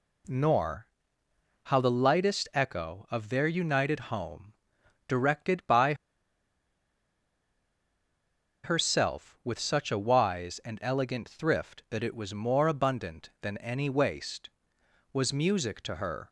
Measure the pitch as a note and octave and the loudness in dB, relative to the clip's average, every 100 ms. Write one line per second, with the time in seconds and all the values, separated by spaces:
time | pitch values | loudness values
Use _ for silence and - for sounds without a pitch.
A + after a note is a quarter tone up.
0 | _ _ - C3 D3+ B2+ D#2+ D#2 - _ | _ _ -6 0 2 2 0 -6 -12 _
1 | _ _ _ _ _ _ - C3+ B2+ B2 | _ _ _ _ _ _ 0 4 4 4
2 | C3 E3 G3 G3 - C#3+ C3 F2+ E2 F#2+ | 4 4 2 -2 -2 -2 -2 -2 -8 -10
3 | - A#2+ G#2 B2+ D#3 E3+ E3 C3+ C#3+ D3+ | -6 -6 -2 0 0 0 0 0 0 -2
4 | - G#2+ E2 E2 G2 _ _ _ _ _ | -4 -6 -6 -10 -18 _ _ _ _ _
5 | - B2+ C3+ D3 - F3+ - A#2+ C#3 D3 | -2 2 2 0 -2 -2 4 4 4 0
6 | _ _ _ _ _ _ _ _ _ _ | _ _ _ _ _ _ _ _ _ _
7 | _ _ _ _ _ _ _ _ _ _ | _ _ _ _ _ _ _ _ _ _
8 | _ _ _ _ _ _ - E3 - D#3+ | _ _ _ _ _ _ -4 -2 0 2
9 | F#2+ C2+ - _ A#2+ A2+ - D3 - A2 | 0 -2 -16 _ -8 -6 -2 -2 0 -2
10 | G#2 B2+ G#2 F2+ F2 - A#2+ A2 A#2+ C3+ | 4 4 4 -2 -8 -10 -12 -8 -4 -2
11 | B2+ B2 G2 - D#3+ G2+ - - _ A2 | -2 -4 -8 -4 0 0 -2 -16 _ -4
12 | A#2 A#2+ G2+ G#2 A#2 C3 D#3+ C#3+ C3+ B2+ | -4 -4 -8 -4 0 2 2 2 0 0
13 | F2+ E2 - _ G2+ G2+ A2+ B2+ C#3+ C3+ | -8 -12 -20 _ -8 -6 -6 -2 0 2
14 | B2 D2 - - - _ _ _ _ _ | 2 0 -10 -12 -16 _ _ _ _ _
15 | _ C3+ B2+ C#3 E3 G3+ A#2+ - - F2 | _ -2 0 2 2 2 0 -4 -8 -4
16 | F#2+ B1+ A2 | -4 -6 -8